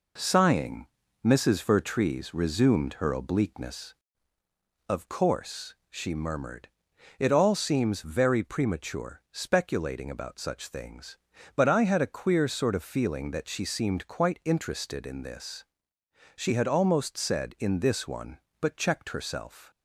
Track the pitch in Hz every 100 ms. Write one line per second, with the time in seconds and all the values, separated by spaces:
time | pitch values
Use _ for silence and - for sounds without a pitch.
0 | _ - - 185 185 95 62 58 - _
1 | _ _ 113 135 139 98 - 101 - -
2 | 92 64 - 80 85 82 131 95 69 -
3 | 78 65 65 92 104 - 64 - - _
4 | _ _ _ _ _ _ _ _ - 95
5 | - - 180 - - - - - _ -
6 | 95 78 80 76 64 60 - _ _ _
7 | - _ 131 143 202 202 - 143 117 101
8 | 78 87 127 123 - - 123 82 - -
9 | 60 - _ - - 185 - 107 78 64
10 | 67 67 64 - 73 64 - 69 60 62
11 | - - _ - - - 131 190 208 190
12 | 139 - 196 175 143 - 123 95 - 139
13 | 113 71 71 76 - - 92 - 110 92
14 | - - 175 - 156 165 - - - 69
15 | 65 67 64 60 - - - _ _ _
16 | _ _ - - - 117 120 147 190 160
17 | - - - 82 62 - 101 95 127 113
18 | - 60 58 - _ _ 156 - - 160
19 | - - - 64 55 - - _